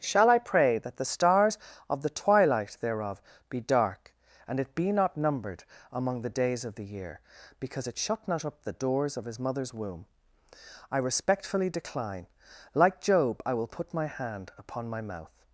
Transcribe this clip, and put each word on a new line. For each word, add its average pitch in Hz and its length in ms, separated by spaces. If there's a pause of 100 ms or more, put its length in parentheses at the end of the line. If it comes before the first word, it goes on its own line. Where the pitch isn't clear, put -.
Shall 220 280
I 240 80
pray 135 400
that - 180
the 135 80
stars 196 540 (280)
of 143 140
the 147 80
twilight 151 720
thereof 107 400 (300)
be 123 100
dark 113 540 (320)
and 131 120
it 131 140
be 180 180
not 202 240
numbered 131 480 (280)
among 127 320
the 117 120
days 123 300
of 110 80
the 107 120
year, 95 360 (380)
because 131 280
it 120 120
shut - 280
not 165 200
up - 180
the 104 80
doors 135 460
of 110 80
his 113 140
mother's 131 340
womb? 101 320 (840)
I 139 100
respectfully 190 680
decline; 110 580 (460)
like 180 280
Job, 147 440
I 127 80
will 117 140
put - 260
my 160 120
hand 110 520
upon 117 300
my 113 140
mouth. 90 520